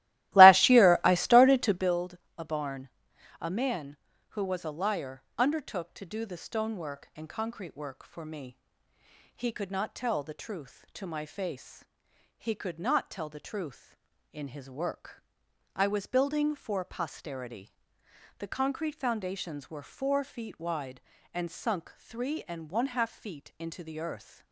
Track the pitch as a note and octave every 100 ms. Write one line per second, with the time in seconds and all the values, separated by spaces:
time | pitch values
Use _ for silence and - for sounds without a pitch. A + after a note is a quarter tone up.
0 | _ _ _ F#3+ F#3+ F#3 - B3 F#3+ F3
1 | F3+ F3+ - A#3+ C4 C4+ - F3 F#3 F3
2 | F3+ F3+ _ - D#3+ D3+ C#3+ C3+ C3 _
3 | _ _ - - E3 G3 C4+ F#3 C#3 C#3+
4 | _ _ _ - F#3+ F3+ D#3+ D3+ G3+ G3
5 | C3+ C3+ _ - C4 D4+ - G3 E3+ -
6 | E3+ A3 A3+ F3 - A3+ A3 G#3 D#3 C#3+
7 | - - D#3 - A3+ A3+ F3+ - C#3+ -
8 | - - D#3 D#3 C3 - _ _ _ _
9 | _ - - - A#3+ A3 F#3 F#3+ G#3+ -
10 | B3 E3+ C#3+ D#3 - F#3 C3+ - - -
11 | F#3 D#3 D3+ - F#3 C3 - - - _
12 | _ _ _ _ A#3 A3 F#3+ D#3 G3 D4+
13 | - - D#3 D3+ - G#3 D#3+ - - _
14 | _ _ _ D3+ C#3+ C#3 C3 C3 E3+ -
15 | - - _ _ _ _ _ - G3+ G#3
16 | - B3+ C#4 D4+ D4 D4 - G3 - -
17 | E3 - - C3+ A#2+ A2 F#2+ _ _ _
18 | _ - - _ G3 - C4+ C4+ D#4 -
19 | B3+ A3 F#3 F#3+ - D3 - D3+ C3+ -
20 | C4+ C#4 C4+ - A3+ - E3+ D#3+ C3+ C3
21 | _ - _ F3+ E3+ - - F3+ - -
22 | - A#3 C4 D#4 - E3+ D#3 G3 C4+ B3+
23 | - - A3 D3 - _ E3 D#3+ D#3+ D#3
24 | E3 G#2+ - - _